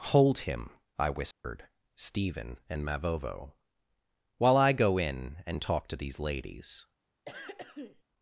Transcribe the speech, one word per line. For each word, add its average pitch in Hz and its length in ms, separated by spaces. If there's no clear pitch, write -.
"Hold 139 340
him," 60 320
I 76 120
whispered 67 580
Stephen 73 640
and 76 140
Mavovo, 73 680
"while 127 200
I 139 160
go 107 240
in 69 480
and 85 160
talk - 260
to - 80
these 69 220
ladies." 67 680